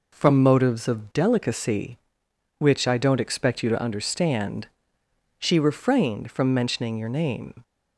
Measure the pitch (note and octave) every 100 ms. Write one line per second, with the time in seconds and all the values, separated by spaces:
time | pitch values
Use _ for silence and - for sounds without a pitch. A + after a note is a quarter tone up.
0 | _ - D3+ C#3 C3 C3 B2+ A#2 - A2+
1 | G#2+ - F#3+ A#3 - A#2 - G#2 - A#2+
2 | _ _ _ _ _ _ D3 C3 B2+ B2
3 | C3+ C3 A2+ - B2+ - A#2+ A2+ A#2+ G#2
4 | - - E3+ A#2+ G2 A2 - _ _ _
5 | _ _ _ _ - E3+ D3 - - C4+
6 | C#3+ G#2 A#2 - C3 C3 B2 - A#2 A2
7 | A2+ C3+ D#3+ A2 - - - _ _